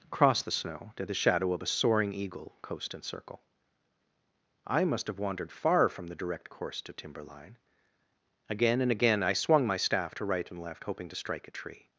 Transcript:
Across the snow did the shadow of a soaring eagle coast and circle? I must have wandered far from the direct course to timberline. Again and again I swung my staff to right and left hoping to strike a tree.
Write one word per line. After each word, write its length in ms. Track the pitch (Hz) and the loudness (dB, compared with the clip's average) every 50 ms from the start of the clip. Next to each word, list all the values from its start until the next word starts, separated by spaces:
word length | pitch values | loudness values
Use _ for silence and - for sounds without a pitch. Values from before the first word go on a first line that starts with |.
| _ | _
Across 340 | _ - - 147 135 123 - | _ 4 6 6 6 6 2
the 100 | - - | -2 -4
snow 400 | - - - 87 78 - - 104 - | -6 -4 -4 -6 -8 -8 -10 -12 -8
did 100 | - 98 | -8 -6
the 60 | 92 98 | -4 -4
shadow 400 | - - 120 92 85 92 90 90 | 4 4 4 6 6 4 2 2
of 80 | 82 | 0
a 60 | 87 | -2
soaring 460 | - - - - 120 110 107 107 101 98 | -4 -2 0 2 4 4 4 2 0 -2
eagle 420 | 98 101 95 90 92 - - - _ | -4 -6 -6 -6 -10 -12 -12 -14 _
coast 320 | - - - 76 - - - | -8 -8 -8 -8 -8 -10 -10
and 100 | 85 - | -10 -10
circle? 380 | - - - - - - - _ _ _ _ _ _ _ _ _ _ _ _ _ _ _ _ _ _ _ _ _ _ _ _ _ | -10 -10 -10 -10 -12 -16 -16 _ _ _ _ _ _ _ _ _ _ _ _ _ _ _ _ _ _ _ _ _ _ _ _ _
I 160 | - 117 147 190 | 0 0 2 2
must 240 | 170 123 113 - | 2 0 0 -2
have 120 | - 95 92 | -6 -4 -4
wandered 320 | 104 98 95 90 87 80 | -4 -4 -2 -4 -6 -8
far 380 | - - - 156 180 175 131 95 | -8 -2 0 2 4 6 4 4
from 180 | - - 90 | 2 -4 -8
the 80 | 85 87 | -8 -6
direct 340 | 78 95 87 85 82 _ - | -4 -4 -4 -4 -6 _ -16
course 320 | - - 87 76 - - - | -10 -8 -8 -8 -8 -8 -12
to 100 | - 78 | -12 -14
timberline. 640 | - - 78 73 76 76 71 71 71 71 92 120 _ _ _ _ _ _ _ _ _ _ _ _ _ _ _ _ _ _ - | -12 -14 -12 -12 -12 -12 -12 -14 -14 -16 -16 -18 _ _ _ _ _ _ _ _ _ _ _ _ _ _ _ _ _ _ -6
Again 320 | 107 104 117 113 120 127 | 0 4 4 4 4 4
and 100 | 131 123 | 4 2
again 320 | 120 101 120 117 110 104 95 | 2 4 4 4 4 4 4
I 100 | 92 101 | 2 2
swung 340 | - - - 160 147 131 | 2 4 6 6 6 6
my 120 | 110 98 | 4 2
staff 380 | 92 - - - 95 87 82 - | 0 0 0 0 0 0 -2 -4
to 100 | - 110 | -4 -2
right 240 | 98 95 90 87 - | 0 0 0 -2 -4
and 100 | 87 87 | -8 -8
left 260 | 85 85 82 - - | -8 -8 -8 -6 -6
hoping 240 | 104 95 - 92 82 | -6 -6 -6 -8 -10
to 60 | - | -10
strike 320 | - - - 85 73 - | -10 -6 -6 -6 -6 -6
a 40 | - | -12
tree. 340 | - - - 80 76 - - _ _ | -12 -10 -10 -10 -12 -14 -20 _ _